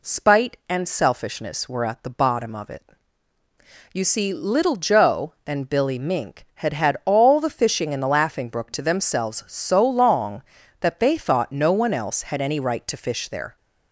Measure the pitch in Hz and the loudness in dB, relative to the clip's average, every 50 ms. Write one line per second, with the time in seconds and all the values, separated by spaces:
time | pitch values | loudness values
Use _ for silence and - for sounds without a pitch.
0 | _ - - - _ 214 208 220 247 - - _ _ - 180 180 180 - - - | _ -6 -6 2 _ 6 6 6 4 0 -8 _ _ -4 -2 -2 -2 -4 -2 2
1 | 165 135 123 - - 104 - - 110 95 - - - - 127 123 120 113 117 _ | 2 2 2 0 -6 -10 -10 -10 -10 -10 -8 -8 -10 -6 -4 -4 -4 -4 -4 _
2 | - 127 123 - 139 127 120 120 120 113 113 107 104 - - - _ _ _ _ | -12 -12 -2 0 0 0 0 -2 -6 -8 -10 -12 -12 -12 -14 -16 _ _ _ _
3 | _ _ _ _ _ _ _ _ _ _ _ _ _ _ - - - _ _ 185 | _ _ _ _ _ _ _ _ _ _ _ _ _ _ -20 -20 -20 _ _ -4
4 | 190 - - 226 202 196 190 107 - 196 226 294 339 359 269 180 156 - 208 214 | -2 -2 0 0 -2 -2 -4 -4 -4 0 0 2 2 0 -2 -2 0 2 6 6
5 | 190 135 95 80 131 160 _ _ _ - 147 143 135 131 143 139 139 135 131 123 | 6 6 4 0 -4 -8 _ _ _ -6 -6 -6 -4 -2 0 0 0 0 -2 -4
6 | 131 160 185 160 110 92 - - - _ _ - - 151 143 143 165 147 139 - | -4 -4 -4 -4 -4 -8 -14 -20 -20 _ _ -4 -4 -4 -2 2 0 0 0 0
7 | _ 185 196 220 233 262 285 302 294 311 - - 170 - - - 170 151 147 135 | _ 2 4 6 6 6 6 4 0 -4 0 0 0 0 0 -2 -4 -4 -4 -2
8 | 135 135 143 147 156 160 - - 123 117 - 120 113 _ - - 139 160 175 190 | 0 2 2 2 2 0 -2 -8 -8 -6 -6 -8 -8 _ -10 -4 -2 -2 -2 0
9 | - - - 131 113 110 113 - - - - - - - 185 190 226 262 254 240 | -2 -2 -2 -2 -2 -4 -6 -10 -12 -10 -10 -8 -2 2 4 4 4 4 2 4
10 | 247 240 180 131 107 104 101 120 - _ _ - - _ _ _ - 170 - _ | 4 4 4 2 -2 -6 -8 -12 -16 _ _ -20 -20 _ _ _ -4 -4 0 _
11 | 226 269 330 311 - - 139 123 120 - 135 139 147 160 185 208 233 233 185 123 | 0 2 2 0 0 0 2 2 0 -2 -2 0 2 2 2 2 0 0 -2 -2
12 | 107 98 - - - - 151 139 139 139 151 147 131 127 120 - _ - - - | -4 -4 -6 -8 -6 -6 -4 -4 -2 -2 -2 -2 -2 -2 -4 -4 _ -10 -12 -6
13 | - 123 117 - - - - 85 60 - _ _ _ _ _ _ _ _ | -6 -6 -6 -6 -8 -8 -10 -10 -10 -12 _ _ _ _ _ _ _ _